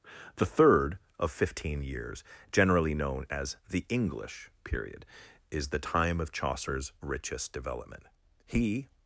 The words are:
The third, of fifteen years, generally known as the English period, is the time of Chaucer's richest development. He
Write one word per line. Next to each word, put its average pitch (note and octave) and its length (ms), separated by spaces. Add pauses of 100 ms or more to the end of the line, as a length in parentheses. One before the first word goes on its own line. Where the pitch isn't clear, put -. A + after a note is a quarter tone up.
(340)
The F3 100
third, F2+ 520 (220)
of E2 120
fifteen D2 520
years, A#1 400 (280)
generally F2 440
known C#2 340
as C#2+ 280 (120)
the F2+ 200
English F2 600 (140)
period, - 420 (460)
is C#2+ 160
the D2 100
time E2 420
of D#2+ 120
Chaucer's C2+ 640 (100)
richest C2+ 500
development. B1+ 540 (380)
He A#2 420 (180)